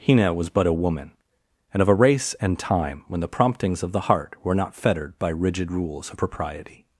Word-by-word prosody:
Hina 110 -10 +6
was 85 0 -3
but 95 -1 +3
a 85 - +3
woman, 80 -3 -2 0.6
and 100 - +2
of 95 - +4
a 100 - +8
race 130 +5 +5
and 95 -4 0
time 75 -6 -2
when 90 - -5
the 85 - -3
promptings 120 -8 0
of 90 - -4
the - - -1
heart - - +1
were 90 +1 0
not 95 0 -2
fettered - - -1
by 85 - -1
rigid 90 +2 -2
rules 90 -4 -5
of - - -16
propriety. - - -7
90 Hz, 215 wpm, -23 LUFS, 85-100 Hz, 0.6 s, a